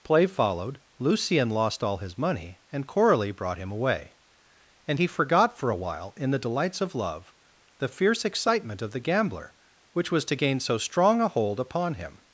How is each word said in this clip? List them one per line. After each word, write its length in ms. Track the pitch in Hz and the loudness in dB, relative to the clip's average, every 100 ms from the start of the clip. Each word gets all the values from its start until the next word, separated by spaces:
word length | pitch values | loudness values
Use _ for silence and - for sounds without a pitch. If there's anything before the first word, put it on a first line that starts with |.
Play 220 | - 156 | 4 4
followed, 540 | 180 - 110 87 104 139 _ _ | 4 2 0 0 -6 -10 _ _
Lucien 520 | 127 214 - 165 117 | 0 2 2 2 2
lost 340 | 107 110 - | 2 0 0
all 140 | 110 101 | -2 -2
his 200 | 98 87 | -6 -4
money, 420 | 160 127 82 92 _ | -4 -4 -8 -18 _
and 160 | 139 139 | -10 -4
Coralie 440 | 196 226 143 101 | 2 4 4 2
brought 280 | 98 92 90 | -4 -4 -4
him 120 | 95 | -6
away; 420 | 104 131 90 69 _ _ _ _ _ _ _ - | -2 -2 -2 -6 _ _ _ _ _ _ _ -4
and 120 | 147 | 0
he 120 | 175 | 0
forgot 500 | - 143 170 233 - | 0 2 4 4 2
for 120 | 127 | -2
a 80 | 92 | -2
while, 360 | 90 80 95 - | -4 -6 -10 -4
in 140 | 135 | 0
the 120 | 139 | 0
delights 380 | 120 123 180 - | 0 -2 -2 -2
of 120 | 185 | -4
love, 380 | 131 92 80 - _ _ _ _ _ | -2 -4 -4 -14 _ _ _ _ _
the 100 | 135 | -6
fierce 340 | - 190 226 | 2 2 2
excitement 600 | 214 - 233 226 120 104 | -2 -2 0 0 -2 -8
of 80 | 110 | -6
the 100 | 127 | -4
gambler, 540 | 120 190 202 90 80 _ _ _ _ | 0 0 0 -4 -12 _ _ _ _
which 160 | 175 170 | -4 0
was 160 | 165 - | 0 0
to 100 | |
gain 240 | 139 143 131 | 0 2 0
so 180 | - 113 | 0 -2
strong 440 | - - 190 233 | 0 2 4 4
a 80 | 226 | 2
hold 320 | 117 104 104 | 0 0 -2
upon 340 | 127 170 175 | -4 -2 -2
him. 260 | 113 82 - _ | -4 -10 -14 _